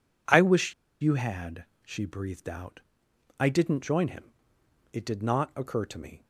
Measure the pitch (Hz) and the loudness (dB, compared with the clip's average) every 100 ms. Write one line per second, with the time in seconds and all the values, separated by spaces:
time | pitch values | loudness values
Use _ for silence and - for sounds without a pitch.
0 | _ _ - 151 185 180 - - _ _ | _ _ 4 6 8 4 2 -8 _ _
1 | 151 143 120 92 85 82 - _ - - | 0 0 -2 -6 -10 -12 -18 _ -12 -8
2 | 101 98 98 90 - 87 90 - _ _ | -8 -6 -8 -8 -10 -10 -14 -16 _ _
3 | _ _ _ - 139 143 165 143 - 156 | _ _ _ 0 2 2 2 0 0 0
4 | 151 - - _ _ _ _ _ _ 110 | 0 -6 -20 _ _ _ _ _ _ -10
5 | 101 104 113 127 147 - 127 120 98 85 | -6 -4 -2 -2 -2 -8 -6 -6 -6 -10
6 | 69 87 | -16 -18